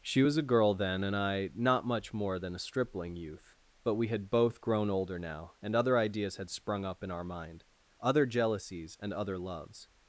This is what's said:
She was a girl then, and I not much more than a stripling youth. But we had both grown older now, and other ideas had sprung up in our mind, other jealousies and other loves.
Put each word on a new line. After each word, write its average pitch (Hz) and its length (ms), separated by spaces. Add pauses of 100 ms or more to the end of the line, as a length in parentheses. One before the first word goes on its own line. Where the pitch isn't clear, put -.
She - 220
was 147 160
a 160 40
girl 117 320
then, 95 300
and 98 100
I 98 400
not 120 320
much 117 280
more 98 260
than 90 160
a 90 40
stripling 87 580
youth. 78 400 (260)
But 110 120
we 113 120
had 104 220
both 117 320
grown 107 280
older 95 300
now, 80 320 (100)
and 107 140
other 123 220
ideas 104 400
had 95 120
sprung 101 360
up 95 180
in 95 80
our 87 120
mind, 85 420 (340)
other 135 260
jealousies 110 760
and 101 100
other 101 260
loves. 90 520 (180)